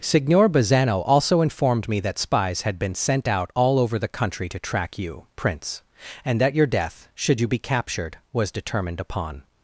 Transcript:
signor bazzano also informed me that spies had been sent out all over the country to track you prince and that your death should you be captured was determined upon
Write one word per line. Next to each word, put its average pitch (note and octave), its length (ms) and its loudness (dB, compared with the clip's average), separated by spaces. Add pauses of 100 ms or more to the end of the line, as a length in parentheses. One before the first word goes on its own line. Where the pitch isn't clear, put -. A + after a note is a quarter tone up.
signor E3 460 4
bazzano B2+ 560 4
also D3 360 4
informed B2+ 460 0
me G#2+ 120 0
that F#2+ 180 -4
spies F#2+ 440 -2
had G2 180 -4
been F#2+ 160 -2
sent C3+ 340 0
out F#2+ 260 -2
all C3 240 4
over A#2 220 2
the G2 80 -4
country F#2+ 400 -4
to F#2+ 120 -8
track - 400 -6
you E2+ 260 -8 (100)
prince - 460 -6 (420)
and A#2+ 160 0
that C3+ 140 2
your D3+ 140 4
death F2+ 480 -4
should A#2+ 260 0
you A#2 80 2
be A2 140 -2
captured G#2 580 -4 (140)
was A2 180 -2
determined F2+ 480 -4
upon D#2 460 -8 (200)